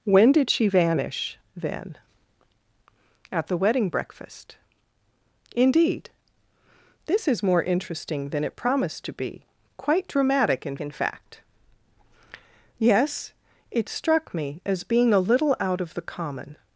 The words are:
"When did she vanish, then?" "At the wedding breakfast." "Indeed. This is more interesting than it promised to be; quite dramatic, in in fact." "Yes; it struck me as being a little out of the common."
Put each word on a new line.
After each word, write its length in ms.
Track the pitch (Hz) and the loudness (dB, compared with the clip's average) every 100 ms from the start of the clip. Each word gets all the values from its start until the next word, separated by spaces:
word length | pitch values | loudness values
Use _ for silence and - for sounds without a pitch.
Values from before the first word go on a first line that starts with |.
"When 280 | - 190 233 | 4 6 8
did 180 | 285 - | 6 2
she 180 | - | 0
vanish, 760 | 214 185 170 160 131 - - - _ 175 | 2 4 2 0 -2 -6 -10 -12 _ -8
then?" 420 | 165 - - - _ _ _ _ _ _ _ _ _ _ _ _ - | -6 -6 -12 -16 _ _ _ _ _ _ _ _ _ _ _ _ -6
"At 160 | 175 160 | -6 -2
the 80 | 175 | 0
wedding 320 | 196 254 196 | 0 2 0
breakfast." 640 | 127 - - - - - - _ _ _ _ _ _ _ _ _ - | -2 -6 -14 -18 -18 -20 -20 _ _ _ _ _ _ _ _ _ 0
"Indeed. 520 | 262 311 320 139 - _ _ _ _ _ _ _ _ _ - | 2 4 2 0 -10 _ _ _ _ _ _ _ _ _ -2
This 200 | 415 - | 0 0
is 160 | 220 | 0
more 220 | 196 175 | 2 2
interesting 640 | - 180 - 170 - 147 139 | 2 -2 -2 -10 -6 -6 -4
than 160 | 147 | -4
it 100 | 151 | -4
promised 480 | - 247 277 170 - | -2 -2 0 -2 -6
to 80 | - | -12
be; 320 | - 127 - _ _ _ - | -8 -8 -8 _ _ _ -8
quite 300 | - 349 - | -2 -2 0
dramatic, 580 | 277 269 277 233 131 | -2 0 2 0 0
in 120 | 147 139 | -4 -6
in 120 | 147 | -8
fact." 500 | - 113 - _ - _ _ _ _ _ _ _ _ _ - _ _ _ _ | -4 -4 -4 _ -20 _ _ _ _ _ _ _ _ _ -20 _ _ _ _
"Yes; 540 | 226 208 294 - - _ _ _ _ | 4 4 2 -4 -12 _ _ _ _
it 180 | 240 214 | -4 -4
struck 460 | - - 320 - | -4 0 0 0
me 260 | 170 143 151 - | -6 -6 -6 -4
as 180 | 185 | -4
being 300 | - 233 240 | 0 2 4
a 120 | 202 185 | 4 2
little 300 | 247 302 247 | 2 2 0
out 180 | 190 180 | -2 -2
of 140 | 170 | -4
the 80 | - | -6
common." 560 | - - 160 135 - 147 _ | -10 -8 -6 -6 -12 -18 _